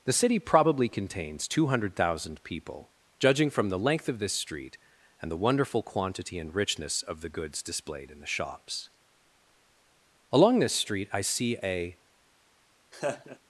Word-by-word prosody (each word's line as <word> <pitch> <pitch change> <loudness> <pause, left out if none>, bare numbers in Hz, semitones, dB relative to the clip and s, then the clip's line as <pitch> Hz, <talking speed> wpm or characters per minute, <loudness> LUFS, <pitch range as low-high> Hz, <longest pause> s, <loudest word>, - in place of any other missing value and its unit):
The 130 - +1
city 245 - +5
probably 155 - +5
contains 80 -8 -6
two 160 +1 +2
hundred 115 -8 0
thousand 80 -2 -1
people, - - -11 0.3
judging 145 +3 +5
from 105 -6 0
the 95 - -2
length 150 - +1
of 140 - -2
this 100 -3 -2
street 65 - -5 0.4
and 80 - -8
the 80 - -4
wonderful 120 +1 +2
quantity 95 -3 -5
and 80 -1 -11
richness 100 +1 0
of 80 -2 -10
the 85 - -8
goods 75 -2 -6
displayed - - -7
in - - -20
the - - -20
shops. - - -5 1.4
Along - - +8
this - - +3
street 100 -1 0
I 100 - 0
see 120 +4 +1
a 90 -2 -4
100 Hz, 150 wpm, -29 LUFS, 85-130 Hz, 1.4 s, Along